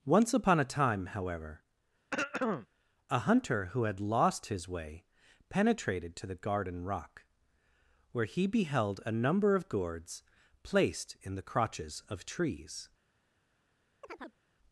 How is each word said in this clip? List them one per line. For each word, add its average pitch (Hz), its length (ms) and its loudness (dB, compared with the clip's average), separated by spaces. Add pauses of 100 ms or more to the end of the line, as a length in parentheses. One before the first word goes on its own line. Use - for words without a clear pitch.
Once 196 280 6
upon 196 260 6
a 139 60 2
time, 120 420 2
however, 85 540 -6 (1500)
a 127 120 2
hunter 127 460 2
who 117 180 0
had 101 160 -2
lost 120 460 2
his 92 200 -4
way 80 380 -8 (440)
penetrated 104 680 0
to - 100 -10
the 92 80 -6
Garden 92 480 -2
Rock, 90 420 -6 (880)
where 117 140 0
he 180 220 0
beheld 139 600 2
a 107 60 -2
number 185 420 4
of 180 140 -2
gourds 85 560 -4 (400)
placed - 580 0
in 95 140 -6
the 92 60 -6
crotches - 680 -2
of 104 160 -8
trees. 90 640 -6 (1800)